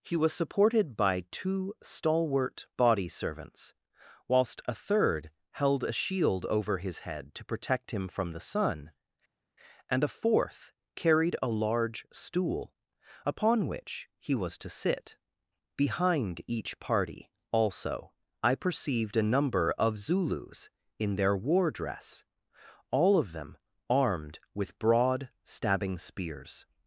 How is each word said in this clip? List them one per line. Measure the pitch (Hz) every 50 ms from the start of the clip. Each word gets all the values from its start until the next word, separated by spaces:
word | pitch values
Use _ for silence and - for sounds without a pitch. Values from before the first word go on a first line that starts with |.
He | _ - 170
was | 165 156 160 -
supported | - 170 - - 196 202 220 233 226 196 147 110
by | - 104 98 92 92 90 _
two | - - - 185 190 190 190 196 - _
stalwart | - - - - - 156 156 165 170 151 135 135 127 - _ - - _ _
body | - 123 120 113 101 92
servants, | 85 - - - 85 76 73 73 - _ - - - _ _ _ _ _ _ - - - - _
whilst | - 127 127 131 - - - -
a | - 117
third | - - - 202 214 175 110 82 78 76 80 _ _ _ _
held | - - 143 139 139 131 -
a | - 117
shield | - - - 185 190 165 117 95 92 85
over | - - 107 101 104 101 85
his | 92 95 85 -
head | - 90 78 73 69 71 _
to | - -
protect | - 117 - - - 131 123 _ -
him | - 101 95
from | 90 - - 90 87
the | 80 82
sun, | - - - 208 208 139 85 76 73 76 _ _ _ _ _ _ _ _ _ _ _ _ _ _ - - - - _ -
and | 127 131
a | 139 147
fourth | - - - 226 226 151 - - - - - - _ _ _ _ _
carried | - - 165 156 160 160 170 160 -
a | - 123
large | 113 107 110 107 113 120 117 113 113 - - _
stool, | - - - - - 180 185 151 92 71 67 - _ _ _ _ _ _ _ - - - _
upon | 143 143 - 214 220 240 233 180
which | 110 80 - _ - - - - _ _ _
he | _ - 139
was | 117 95 85 -
to | - - 87
sit. | - - - 185 - - _ - - _ _ _ _ _ _ _ _ _ _ _ _
Behind | - 143 131 107 - 180 185 175 151 117 92 85 - -
each | - 117 113 - - - _
party, | - - 117 104 92 80 73 - - _ _ _ _ _
also, | - 113 110 104 - - - - 67 - - - _ _ _ _ _ _
I | - 120 135
perceived | - - 185 165 - - - 127 117 110 104 -
a | 117
number | 107 107 120 135 147 135 101 92 85 82 -
of | - 101 113 110 104
Zulus | 98 - - 196 185 127 87 71 - - - - - - _ _ _ _ _ _
in | 113 101 101
their | 92 98 98 101
war | 95 101 131 170 190 185 160
dress, | 113 - 82 71 58 - - - - - - _ _ _ _ _ _ - - - - _ _ _
all | - 135 160 196 208 175
of | 123 90
them | 82 80 76 71 78 _ _ _ _ _ _ _
armed | 120 139 135 113 92 80 76 73 73 - _ _ _
with | 101 98 - - _
broad | - 110 117 117 123 127 131 131 135 - _ _
stabbing | _ - - - - 107 98 92 98 95 92 87
spears. | - - _ - 90 82 73 67 65 - - - - _ _ _ _